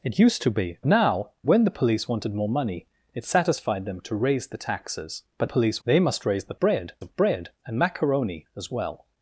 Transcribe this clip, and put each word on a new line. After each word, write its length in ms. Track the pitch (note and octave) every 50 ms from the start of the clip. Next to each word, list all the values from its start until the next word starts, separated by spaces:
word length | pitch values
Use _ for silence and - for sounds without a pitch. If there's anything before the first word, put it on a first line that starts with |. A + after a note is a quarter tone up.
| -
It 140 | C3 -
used 240 | - G#3+ A#3+ - -
to 100 | - A2+
be 280 | G2+ G#2 F#2+ F2 E2+ _ -
now 460 | C3+ G3 A#3 G#3+ C3+ F#2+ F2+ G#2 - _ _ -
when 200 | C3 F3+ A#3 A#3
the 60 | G3+
police 380 | - - C#3+ A#2 A2 G#2+ - -
wanted 240 | A#2+ G#2+ - A2+
more 160 | G2+ G#2 G#2+ G#2
money 380 | A#2 C#3+ C#3+ G#2+ F2+ E2+ - _ _ _ _ _
it 120 | _ B2 -
satisfied 600 | - - F3+ E3+ - D#3+ - - - G#2 G2 F#2+
them 160 | G#2 F#2+ F2
to 140 | - - A2+
raise 320 | G2+ A#2 C3+ C#3 B2+ -
the 100 | - -
taxes, 680 | - - - G#2 F#2 - - - - D#2+ D#2+ - - _ _ _ _
but 120 | A#2
police 380 | - - C3 A#2 A2 G#2+ - _
they 140 | A#2 B2+ F3
must 260 | F#3 C#3 - - -
raise 200 | - G2 G2 -
the 100 | - - _
bread 320 | F3 G#3 G3 A2+ F2+ E2+ - _
of 140 | - - _
bread 320 | - - G#3+ A#2 F2+ F2 - _ _ _
and 100 | - A2+
macaroni 720 | A#2 E3 F3+ - - D#3+ C#3+ C3+ C#3 B2 G2 F2 D#2+ - _ _
as 160 | G#2+ F#2+ -
well. 340 | C3 A#2 F#2+ D#2+ D2 - _ _ _ _